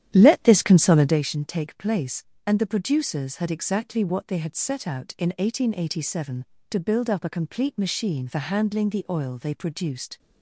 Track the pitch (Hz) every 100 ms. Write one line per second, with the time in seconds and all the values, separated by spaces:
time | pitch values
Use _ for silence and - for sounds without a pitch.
0 | _ 190 240 359 - 202 - 180 - 156
1 | 143 156 143 151 147 170 147 - 208 220
2 | 127 - _ _ - 208 220 214 190 294
3 | 294 151 135 - 170 160 - 196 233 233
4 | 185 185 - 180 156 - - 269 - 131
5 | - - 175 - 208 - 247 208 165 165
6 | 151 175 139 123 123 - _ 202 170 220
7 | 233 190 170 175 160 - 277 - 190 -
8 | 214 143 127 151 139 202 214 214 208 202
9 | - 170 131 123 151 147 165 - 170 127
10 | - - _ _